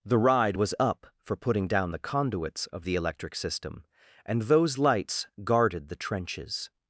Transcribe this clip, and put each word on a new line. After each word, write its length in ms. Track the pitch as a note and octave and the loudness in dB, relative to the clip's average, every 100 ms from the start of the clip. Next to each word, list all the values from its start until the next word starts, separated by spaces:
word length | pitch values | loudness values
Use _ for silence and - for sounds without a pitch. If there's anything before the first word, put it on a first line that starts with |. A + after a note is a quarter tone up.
The 140 | G2+ A#2 | 2 4
ride 400 | B2 B2+ A2 F#2+ | 6 4 2 2
was 180 | G#2 - | -2 2
up 280 | B2+ - - _ | 0 0 -10 _
for 180 | - G2+ | -8 -4
putting 320 | - G#2 F#2 | 0 0 2
down 240 | G2+ F#2 | 0 0
the 80 | D#2+ | -6
conduits 680 | - C#3+ C#3 G2+ D#2 - - | -4 -2 -2 -2 -6 -8 -10
of 180 | F2+ | -8
the 120 | F2+ F2+ | -2 0
electric 380 | E2 - F2 | -2 -4 -10
system, 520 | - F2 - D#2 D#2 _ _ _ _ - | -6 -6 -6 -10 -12 _ _ _ _ -4
and 160 | A#2 | -2
those 360 | A2 D#3 E3 C3 | 4 4 4 2
lights 480 | C#3+ A2 - - - - | 2 2 -2 -8 -8 -10
guarded 460 | G#2 A#2 A2+ F2 D2 | 2 4 4 0 -10
the 80 | F2 | -10
trenches. 760 | - G2+ F2 - C#2 - - _ | -6 -6 -6 -10 -10 -10 -10 _